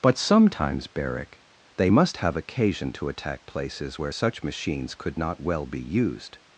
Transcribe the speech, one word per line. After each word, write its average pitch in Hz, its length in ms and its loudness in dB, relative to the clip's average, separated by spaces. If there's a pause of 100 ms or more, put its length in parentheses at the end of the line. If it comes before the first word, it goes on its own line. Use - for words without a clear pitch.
But 127 160 4
sometimes, 82 680 4
Beric, 69 560 -6 (340)
they 95 140 4
must 147 280 4
have 80 200 0
occasion 80 560 -2
to 73 160 -6
attack 69 380 -8
places 69 520 -8
where 73 160 -4
such - 320 -2
machines 69 540 -6
could 78 220 -6
not 80 220 -4
well 78 260 -2
be 65 160 -8
used." 73 560 -2 (200)